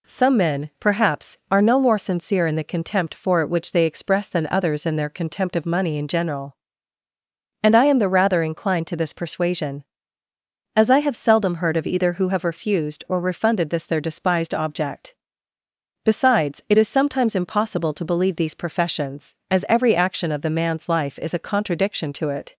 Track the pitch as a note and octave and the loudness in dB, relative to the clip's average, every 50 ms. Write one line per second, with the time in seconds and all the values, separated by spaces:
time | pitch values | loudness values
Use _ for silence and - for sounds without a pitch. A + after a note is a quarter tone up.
0 | _ - - - B3 C4+ C4+ A3 F3+ D#3+ C#3+ C#3 D3 D3+ _ _ - G#3 G3 G3+ | _ -18 -2 2 2 4 4 4 2 2 0 -2 -6 -8 _ _ -2 0 0 2
1 | A#3 F3+ D3 - - - - _ _ _ G3 G3 G#3 A3 B3 C4+ C4 B3+ A3 G3+ | 0 0 0 -2 -8 -16 -16 _ _ _ 2 4 4 4 4 4 4 2 2 2
2 | - - F3+ F3 - - G3 F#3 E3+ D#3+ D3+ D#3 D3+ - - E3 E3 - - G3+ | 0 -2 -4 -4 -2 -2 0 0 2 0 0 -2 -4 -2 -4 -4 -4 -2 -2 -2
3 | E3 D#3+ - - - G3 F3+ E3+ D#3 - E3+ E3+ - - - F3 E3 D#3+ - - | -2 -4 -8 -6 -2 0 2 2 2 0 -2 -2 -4 0 2 2 2 2 0 -6
4 | - - F#3+ G3+ G3+ - - E3+ D#3+ - - F#3+ F#3 E3 D3+ D3+ - E3 D#3 D3+ | -2 0 0 0 0 -2 -2 -2 -2 0 -2 0 0 0 -2 0 -2 -2 -2 -2
5 | D3 D3 _ - E3+ D#3 - - F#3+ F3+ - E3+ D3+ E3 E3+ F3+ F#3+ E3 D3+ D3 | -4 -4 _ -6 -6 -6 -2 -4 -4 -2 -2 -4 -2 0 -2 0 0 -2 -2 -4
6 | D3 C#3+ - E3+ E3+ E3 D3 C#3 C#3 C#3 _ _ _ _ _ _ _ _ _ _ | -4 -2 -2 -2 -2 -2 -4 -6 -8 -12 _ _ _ _ _ _ _ _ _ _
7 | _ _ _ _ _ _ _ _ _ _ _ _ - G#3+ G#3+ A3+ C4 D4 C#4+ B3+ | _ _ _ _ _ _ _ _ _ _ _ _ 2 4 6 6 6 6 4 4
8 | G#3+ F#3 F#3 F#3 F#3+ G3 G3 E3+ D#3+ D#3 D#3+ - - G3+ F#3 E3+ E3 - F3 D#3 | 2 4 4 4 4 4 2 2 0 -2 -4 -4 -2 -2 -2 -2 -2 -4 -4 -4
9 | D#3+ D3+ - - F3 D#3+ - - F3 F3 F3+ - D#3+ C#3+ C#3 C#3+ C#3 _ _ _ | -4 -4 -4 -8 -8 -8 -2 -2 -2 -2 0 -2 -4 -4 -6 -8 -12 _ _ _
10 | _ _ _ _ _ _ _ _ _ _ _ _ _ _ _ G#3+ A3 A3 B3+ C#4+ | _ _ _ _ _ _ _ _ _ _ _ _ _ _ _ 2 4 6 4 4
11 | D4 D4+ A#3+ - - A#3 A3 A3 G3+ F#3 F3 D#3 F3+ E3 D#3+ E3 D#3 - F3+ F3 | 4 0 -4 0 2 4 4 4 4 0 -2 0 -2 0 0 0 -2 -2 0 0
12 | F3+ F3 F3 F3 F#3+ F3+ F#3+ F3 - E3+ E3 - - - G3+ F3 D3+ D3+ D#3 - | 0 0 0 0 -2 0 0 0 -2 -2 -4 -4 -2 0 0 0 0 -2 -6 -10
13 | - - F#3+ F3+ E3+ F3+ F3 - - A3 A#3 F#3 E3 D3+ - E3 - - E3 D#3 | -6 -4 -2 -2 -2 -2 -2 0 0 0 2 2 0 -2 -2 -4 -2 -2 -2 -2
14 | D3 D#3+ D#3 - _ F#3 F3 E3+ E3 - - - D#3 D#3 D3 - D3+ C#3+ C3 - | -2 -4 -6 -2 _ 0 0 0 -2 -2 -4 -4 -4 -4 -4 -4 -4 -4 -4 -10
15 | - - _ _ _ _ _ _ _ _ _ _ _ _ _ _ _ _ _ _ | -16 -20 _ _ _ _ _ _ _ _ _ _ _ _ _ _ _ _ _ _
16 | _ A3 A3 - - C4 B3 F#3 D3+ D3 - - _ _ G#3 A3 A3 - - C4+ | _ 0 0 4 2 4 4 4 2 0 -4 -10 _ _ 4 4 4 4 2 0
17 | C#4+ C#4+ - C4+ B3+ A3+ - F#3+ F3+ - - G#3 A3 - - E3+ E3+ D#3 D3+ - | 0 2 0 0 0 0 0 -2 -4 0 -2 -2 -2 0 -2 -2 -2 -2 -4 -4
18 | E3 D#3+ F3 E3+ F#3 F#3+ E3 - E3 D#3 - - - E3 - - E3+ E3+ - - | -4 -2 0 0 0 0 0 0 -4 -4 -4 -6 -8 -6 -2 -2 -2 -2 -2 -4
19 | D3 C3+ C#3 D3 - - _ _ _ _ F#3+ F#3 E3+ - - A#3 B3 A#3+ F#3 - | -4 -6 -8 -12 -14 -18 _ _ _ _ -2 -2 2 2 0 2 4 2 4 4
20 | F3+ F#3 - - - D#3+ D3+ D3 D3+ D#3 D#3+ D#3+ E3 E3 E3 D#3+ - - E3+ E3 | 2 0 -2 -4 -2 -2 -2 -2 -2 -2 0 0 0 -2 -2 -4 -2 -2 0 0
21 | D3 C#3+ - - - D#3+ - E3 - - - G3+ G#3 - F3 D#3 G3 G#3 - - | 0 -4 -6 -6 -6 -4 -4 -6 -4 -2 -4 -4 -2 -2 0 0 0 -2 -2 -4
22 | E3 C#3+ C#3+ - D#3+ D3 C#3 C3+ - - - | -6 -4 -4 -4 -4 -2 -4 -4 -8 -10 -18